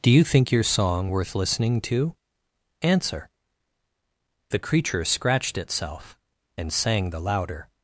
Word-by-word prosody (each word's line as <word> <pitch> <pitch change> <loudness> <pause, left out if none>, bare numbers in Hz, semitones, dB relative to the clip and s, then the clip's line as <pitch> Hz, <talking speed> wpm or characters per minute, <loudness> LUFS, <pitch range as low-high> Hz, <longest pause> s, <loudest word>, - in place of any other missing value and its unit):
Do - - +6
you 145 +7 +9
think 135 -5 +3
your 120 -2 +4
song 95 -3 +1
worth 95 -4 -3
listening 115 +4 0
to? 130 +8 -2 0.7
Answer!" 180 +2 0 1.2
The - - -1
creature 155 - 0
scratched 125 +9 +1
itself, - - -6 0.4
and 80 -2 -7
sang 100 0 +1
the 80 -1 -8
louder. 95 0 -4
110 Hz, 130 wpm, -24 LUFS, 90-130 Hz, 1.2 s, you